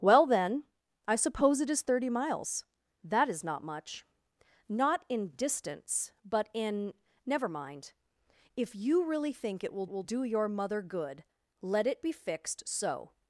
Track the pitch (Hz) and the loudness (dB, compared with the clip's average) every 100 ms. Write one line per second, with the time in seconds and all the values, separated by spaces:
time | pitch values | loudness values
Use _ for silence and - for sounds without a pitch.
0 | 190 247 311 220 180 269 - _ _ _ | 10 8 8 4 4 0 -4 _ _ _
1 | - 220 311 - 277 277 294 302 - 254 | -2 0 0 4 4 4 0 -2 0 0
2 | 254 233 302 208 - - - _ _ _ | 0 -2 -2 -4 -4 -8 -10 _ _ _
3 | 165 214 277 165 165 143 156 151 - - | 0 2 2 0 -4 -4 -6 -10 -10 -16
4 | _ _ _ _ _ _ - 214 277 349 | _ _ _ _ _ _ -6 0 2 2
5 | _ 240 196 - 277 - 160 147 - - | _ -4 -4 -2 -2 -2 -6 -10 -6 -6
6 | - _ 196 226 208 226 214 208 202 - | -6 _ -2 -2 -2 -4 -4 -2 -6 -10
7 | _ _ - 277 233 156 139 143 - _ | _ _ -4 -2 -2 -4 -8 -12 -18 _
8 | _ _ _ _ _ - 240 202 226 339 | _ _ _ _ _ -6 -6 -4 2 2
9 | 330 311 294 - 220 190 - 196 185 196 | 2 0 -2 -4 -6 -4 -6 -4 -6 -6
10 | 190 240 254 220 214 202 196 208 175 185 | -4 -4 0 0 0 -2 -2 -4 -4 -4
11 | 147 143 _ _ _ _ 185 208 220 - | -4 -8 _ _ _ _ 0 2 2 0
12 | 320 311 - 160 - - - - 190 135 | -4 -4 -4 -4 -6 -8 -6 -4 -2 -4
13 | - _ | -8 _